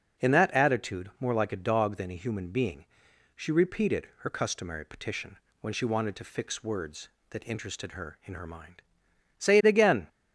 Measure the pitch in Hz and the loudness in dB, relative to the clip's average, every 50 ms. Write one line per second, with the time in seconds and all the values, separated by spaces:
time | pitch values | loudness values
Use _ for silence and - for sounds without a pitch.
0 | _ _ _ _ - 127 135 165 185 - - 131 139 147 131 107 - - 104 90 | _ _ _ _ 2 4 6 6 4 4 4 4 4 4 4 0 -2 -6 -8 -8
1 | 90 95 _ _ 131 123 120 110 107 101 104 95 90 117 113 113 107 104 104 - | -8 -10 _ _ -4 0 0 0 0 0 -2 -4 -2 0 2 2 2 0 -2 -6
2 | 95 90 90 87 - 123 110 98 90 87 92 127 127 98 73 69 - _ _ _ | -8 -8 -8 -8 -6 -6 -6 -4 -6 -4 -2 -2 -2 -2 -4 -10 -20 _ _ _
3 | _ _ _ _ _ _ _ - - - 151 165 185 185 - - 220 190 107 85 | _ _ _ _ _ _ _ -10 -6 0 2 2 2 2 0 -2 0 0 0 -2
4 | - - _ _ - - - - 120 - - - 95 85 80 78 78 _ - - | -4 -8 _ _ -10 -8 -4 -2 -2 -4 -2 -6 -8 -8 -8 -10 -10 _ -16 -10
5 | - 113 98 - - 82 90 _ _ _ _ _ - 110 104 - 131 113 110 110 | -8 -8 -6 -8 -10 -12 -18 _ _ _ _ _ -10 -8 -4 -2 -2 0 0 0
6 | 110 104 95 - 117 - - - - - - - - 110 110 95 82 76 76 - | -2 -2 -6 -8 -14 -8 -8 -8 -6 -6 -10 -8 -4 -4 -4 -4 -4 -8 -10 -14
7 | - - _ _ _ _ - 110 - - 113 113 - 101 - - - 90 90 92 | -18 -18 _ _ _ _ -12 -12 -8 -6 -8 -8 -6 -10 -10 -10 -10 -12 -10 -10
8 | 87 80 82 _ _ - 90 85 87 80 82 82 80 - - - _ _ _ _ | -12 -12 -12 _ _ -12 -12 -10 -10 -12 -12 -14 -16 -20 -20 -20 _ _ _ _
9 | _ _ _ _ _ _ _ _ - - 202 208 208 214 208 214 214 196 151 101 | _ _ _ _ _ _ _ _ 4 6 6 8 8 8 6 8 6 6 6 4
10 | 78 - _ _ _ _ | 0 -8 _ _ _ _